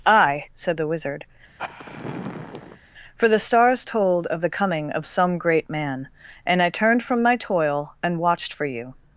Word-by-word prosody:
"Aye," 150 Hz, -10 st, +5 dB
said 175 Hz, -3 st, -2 dB
the 160 Hz, -1 st, -3 dB
wizard. 155 Hz, -3 st, -6 dB, 1.9 s
"For 230 Hz, -, +3 dB
the 220 Hz, -1 st, +4 dB
stars 240 Hz, +3 st, +4 dB
told 185 Hz, -6 st, 0 dB
of 165 Hz, -, -4 dB
the 175 Hz, -1 st, -1 dB
coming 160 Hz, -6 st, -3 dB
of 155 Hz, -, -5 dB
some 180 Hz, 0 st, +4 dB
great 165 Hz, -2 st, 0 dB
man; 140 Hz, -3 st, -6 dB, 0.4 s
and 180 Hz, 0 st, +3 dB
I 175 Hz, -, +3 dB
turned 225 Hz, +6 st, +2 dB
from 235 Hz, -1 st, -1 dB
my 240 Hz, +1 st, +4 dB
toil 150 Hz, -8 st, -2 dB
and 175 Hz, -1 st, -2 dB
watched 170 Hz, 0 st, 0 dB
for 150 Hz, -, -5 dB
you." 130 Hz, -1 st, -9 dB
175 Hz, 165 wpm, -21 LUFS, 150-210 Hz, 1.9 s, Aye